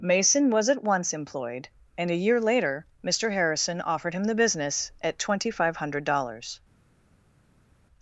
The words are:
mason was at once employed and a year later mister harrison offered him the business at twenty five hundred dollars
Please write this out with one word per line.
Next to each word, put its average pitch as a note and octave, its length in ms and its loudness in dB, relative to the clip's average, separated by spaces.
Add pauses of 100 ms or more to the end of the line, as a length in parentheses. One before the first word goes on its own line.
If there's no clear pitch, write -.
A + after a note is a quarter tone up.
mason F#3+ 460 4
was A3 180 4
at C4+ 160 2
once F#3+ 300 0
employed C3 560 -8 (260)
and F3 140 -2
a E3+ 60 2
year A3 260 2
later G3+ 460 0 (160)
mister F#3+ 260 -2
harrison E3+ 520 0
offered E3 340 -4
him F#3+ 80 -2
the A3 180 0
business E3 580 0
at D#3+ 200 -4
twenty G#3 320 -2
five E3 260 0
hundred D3 280 -6
dollars C3 540 -4 (1400)